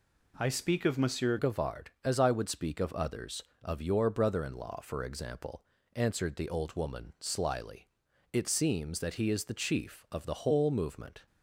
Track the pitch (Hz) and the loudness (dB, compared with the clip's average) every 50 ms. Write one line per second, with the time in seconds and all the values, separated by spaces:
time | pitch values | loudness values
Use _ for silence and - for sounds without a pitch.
0 | _ _ _ _ _ _ - - 117 131 131 - - - 180 175 - 165 135 131 | _ _ _ _ _ _ -6 -2 -2 0 0 0 2 2 2 4 4 2 4 4
1 | 135 123 - - 123 120 120 110 139 135 110 - 76 67 - - - - _ _ | 2 2 2 2 2 2 2 4 2 0 2 0 -2 -2 -4 -8 -16 -18 _ _
2 | - 131 127 127 131 127 123 110 107 - - - 90 80 73 - 95 85 - - | 0 0 4 6 6 6 6 4 0 -2 -2 -2 -2 -2 0 0 -2 -2 0 -2
3 | 80 71 - - 57 58 - - - _ _ _ - - 82 71 78 85 98 107 | -2 -2 -2 -8 -10 -8 -10 -12 -12 _ _ _ -4 -4 -4 -2 0 2 2 4
4 | 113 113 104 113 110 107 92 87 76 67 64 62 58 57 - - - - - 69 | 4 2 4 4 2 4 4 0 -2 -2 -4 -6 -8 -8 -8 -10 -8 -6 -6 -4
5 | 64 65 65 - - 60 62 - - - - - _ _ _ _ _ _ _ 120 | -4 -6 -6 -6 -8 -8 -8 -8 -10 -10 -10 -12 _ _ _ _ _ _ _ 2
6 | 120 113 98 - 92 82 73 - 80 - 87 82 78 73 - 87 80 71 64 60 | 2 2 2 2 -2 -2 0 -2 -4 -2 0 -2 -2 -2 -2 -4 -2 -2 -4 -8
7 | 58 - - _ - - - - 87 73 65 62 55 52 57 - - _ _ _ | -10 -12 -16 _ -6 -4 -2 0 0 0 0 -2 -6 -10 -14 -16 -20 _ _ _
8 | _ _ _ _ _ _ - 120 - - - - 156 160 113 85 76 76 82 - | _ _ _ _ _ _ -2 0 0 2 0 2 2 2 2 0 -2 -4 -4 -2
9 | - 85 - - 110 107 107 101 - - 113 - - - 156 117 - - - - | -4 -4 0 0 2 2 2 0 -2 -6 -6 -4 0 0 0 0 0 -4 -14 -20
10 | - _ - 80 - - 73 - - 156 156 147 147 151 143 110 82 71 - - | -12 _ -8 -6 -4 -4 -6 -2 2 4 4 4 4 4 2 2 0 -2 -4 -8
11 | 57 - - - - _ _ _ | -14 -16 -16 -20 -20 _ _ _